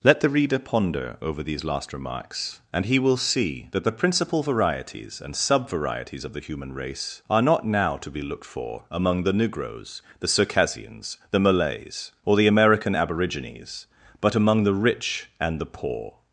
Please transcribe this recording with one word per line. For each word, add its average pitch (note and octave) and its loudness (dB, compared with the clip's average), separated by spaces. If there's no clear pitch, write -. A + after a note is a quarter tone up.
Let D3+ 6
the D3 4
reader C#3+ 2
ponder F2 -2
over D2+ -4
these D2+ -4
last D2 -4
remarks, - -8
and F#2+ 0
he B2+ 2
will C3 4
see E2 -2
that G2 -2
the A2+ 2
principal E3+ 0
varieties D#2+ -2
and C#2+ -10
sub C3+ 2
varieties C#2 -4
of C#2 -8
the D2 -8
human C#2 -8
race C2+ -10
are A2 4
not D#3 2
now G2+ 0
to C#2+ -12
be C#2+ -6
looked C#2+ -8
for A#1 -10
among F2+ 0
the F#2+ 2
negroes, C#2 -4
the - -4
Circassians, D#2+ 0
the G2 4
Malays, E2 2
or G#2 4
the G#2 6
American G#2+ 6
aborigines, D#2+ -4
but G#2 2
among G#2+ 4
the G2+ 4
rich - -2
and E2 -2
the D2+ -4
poor. A1+ -8